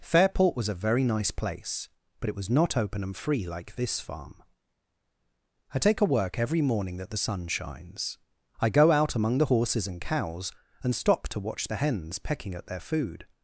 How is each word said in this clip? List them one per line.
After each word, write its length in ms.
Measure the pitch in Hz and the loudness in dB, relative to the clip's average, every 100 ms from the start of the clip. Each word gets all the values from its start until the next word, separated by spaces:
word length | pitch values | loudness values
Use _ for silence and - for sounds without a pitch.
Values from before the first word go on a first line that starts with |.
Fairport 560 | - 165 190 - 185 - | 4 4 6 4 2 2
was 100 | 104 | -4
a 80 | |
very 280 | 90 107 123 | 0 2 2
nice 280 | 127 110 107 | 2 2 0
place, 560 | - 101 85 - - - _ _ _ | -2 -4 -4 -8 -10 -10 _ _ _
but 100 | - | -4
it 60 | |
was 160 | 95 92 | -4 0
not 260 | 131 170 - | 2 4 0
open 280 | 104 95 | -2 -4
and 120 | 95 95 | -6 -6
free 300 | - 143 87 | -2 -2 -2
like 300 | 85 87 - | -6 -8 -6
this 240 | 123 - | -4 -4
farm. 420 | - 80 71 - - _ _ _ _ _ _ _ _ _ _ _ _ | -8 -10 -12 -18 -20 _ _ _ _ _ _ _ _ _ _ _ _
I 60 | 127 | 2
take 240 | 202 214 | 2 4
a 40 | 196 | 4
work 340 | 123 95 - | 4 2 -2
every 220 | 117 165 | 0 2
morning 360 | 143 110 95 90 | 2 0 -2 -6
that 140 | 92 | -6
the 60 | 107 | -4
sun 280 | - 98 85 | -2 -4 -4
shines. 720 | - 78 73 85 - - - _ _ _ - | -6 -6 -10 -12 -8 -8 -10 _ _ _ -2
I 100 | 117 | 2
go 200 | 143 160 | 6 6
out 240 | 151 151 | 6 2
among 240 | 117 107 127 | 0 0 2
the 80 | 151 | 4
horses 400 | 120 117 117 95 | 4 2 -2 -4
and 140 | 87 | -6
cows, 520 | - 156 90 85 90 - _ _ | -2 -2 -2 -6 -10 -12 _ _
and 140 | 127 117 | -2 2
stop 320 | - 185 - | 2 2 0
to 120 | - | -4
watch 280 | 98 - - | -4 -6 -6
the 80 | 107 | -2
hens 420 | 147 110 80 - | 0 0 -4 -6
pecking 360 | - 147 101 | -4 -4 -4
at 120 | 87 - | -8 -8
their 140 | 92 | -10
food. 460 | - 160 107 82 - _ | -2 -2 -2 -6 -16 _